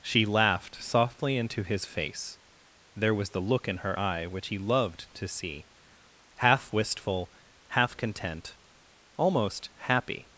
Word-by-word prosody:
She 115 Hz, -3 st, +4 dB
laughed 105 Hz, -3 st, +3 dB
softly 120 Hz, +3 st, +2 dB
into 115 Hz, -2 st, -2 dB
his 100 Hz, -1 st, -2 dB
face. -, -, -5 dB, 0.6 s
There 110 Hz, +1 st, +3 dB
was 100 Hz, -1 st, -3 dB
the 95 Hz, -, -3 dB
look 125 Hz, +7 st, 0 dB
in 95 Hz, -, -1 dB
her 95 Hz, 0 st, -3 dB
eye 90 Hz, -4 st, -1 dB
which 95 Hz, +1 st, -7 dB
he 105 Hz, -, -4 dB
loved 110 Hz, -4 st, 0 dB
to -, -, -7 dB
see, -, -, -4 dB, 0.7 s
half -, -, +5 dB
wistful, 105 Hz, -4 st, 0 dB, 0.4 s
half 120 Hz, -1 st, +3 dB
content, 95 Hz, -8 st, -6 dB, 0.6 s
almost -, -, +1 dB
happy. -, -, 0 dB
105 Hz, 140 wpm, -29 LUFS, 95-115 Hz, 0.7 s, half